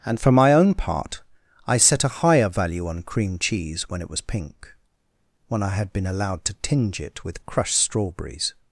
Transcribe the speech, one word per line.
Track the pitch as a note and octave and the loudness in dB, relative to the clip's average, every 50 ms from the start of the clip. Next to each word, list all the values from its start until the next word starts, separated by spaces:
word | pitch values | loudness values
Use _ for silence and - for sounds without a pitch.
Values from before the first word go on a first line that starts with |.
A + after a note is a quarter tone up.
| - | -4
And | A#2 A#2 A2+ | -4 -4 2
for | - C3+ | 4 6
my | B2+ B2+ C3 C#3 C#3+ | 6 8 8 8 8
own | D#3 F3+ G3+ F#3+ | 6 6 4 4
part | - - F#2 E2 D2+ - - - - - _ - _ _ _ _ _ _ | 0 -2 -2 -2 -4 -4 -8 -12 -14 -16 _ -20 _ _ _ _ _ _
I | - B2 | -2 2
set | B2 - - D3+ C3+ - | 4 4 4 4 2 0
a | C3+ - - | -4 -2 0
higher | - E3+ E3 C#3+ A2 G2 | 2 4 6 6 4 2
value | F2+ G#2+ F#2 E2+ E2+ F2 F2 | 0 -2 -2 -2 -2 -4 -4
on | E2+ E2 E2+ E2+ | -6 -6 -8 -8
cream | - - A#2 G#2 F#2+ F#2 | -4 -2 -2 0 0 -2
cheese | E2+ - - A2+ G2 E2 D#2 D#2+ E2+ - | -4 -2 -2 -2 -2 -4 -6 -6 -8 -8
when | - F#2 F2 | -6 -6 -8
it | E2+ - | -8 -6
was | - - | -8 -8
pink, | - - - G#2 D#2+ D2 - _ - - - _ _ _ _ _ _ _ _ _ _ _ _ _ _ _ | -6 -4 -6 -6 -6 -8 -14 _ -20 -20 -20 _ _ _ _ _ _ _ _ _ _ _ _ _ _ _
when | A#2 G#2+ | -4 -2
I | G2+ G2 | -2 -2
had | G2 G2+ G#2 F#2+ | -2 -4 -4 -4
been | _ G#2 F#2 | _ -4 -4
allowed | F#2+ F#2+ G2 G2+ G2 F#2+ E2+ _ | -4 -4 -4 -4 -4 -6 -6 _
to | - - | -8 -8
tinge | _ - - D3 C#3 A#2 G2+ F#2 - | _ -4 0 0 0 0 0 -2 -6
it | D2+ B1+ _ - - | -10 -12 _ -12 -12
with | F#2 - - _ | -12 -12 -12 _
crushed | - - - G#2+ - - | -4 -4 -2 -2 0 0
strawberries. | - - - - A2+ G#2 F2+ E2+ - - C#2+ D2 D#2+ - - - _ _ _ | -2 -2 0 0 -2 -2 -2 -6 -10 -10 -10 -8 -6 -8 -8 -8 _ _ _